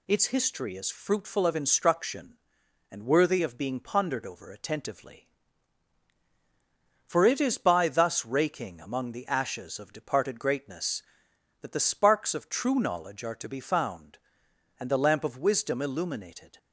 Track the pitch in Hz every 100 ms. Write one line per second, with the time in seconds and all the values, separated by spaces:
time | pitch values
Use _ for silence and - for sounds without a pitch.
0 | - 202 - 254 - - 120 92 - -
1 | - 208 - 208 175 156 139 - 170 160
2 | - 92 82 _ _ _ _ _ _ 104
3 | 113 160 180 185 156 120 135 127 - 202
4 | 185 123 101 90 95 98 - 156 - 98
5 | - - _ _ _ _ _ _ _ _
6 | _ _ _ _ _ _ _ _ _ _
7 | _ 170 202 277 277 - 185 175 170 131
8 | 170 - 110 135 151 - 104 85 92 127
9 | 123 120 123 135 131 - 87 - 101 107
10 | - 139 135 117 135 143 - 87 - -
11 | _ _ _ _ _ _ - 147 - -
12 | 208 214 - - - - 247 269 151 87
13 | 95 104 113 110 120 131 - 175 127 85
14 | 76 - _ _ _ _ _ _ 127 135
15 | 147 151 147 123 170 208 - 123 139 135
16 | 180 127 90 - 78 - _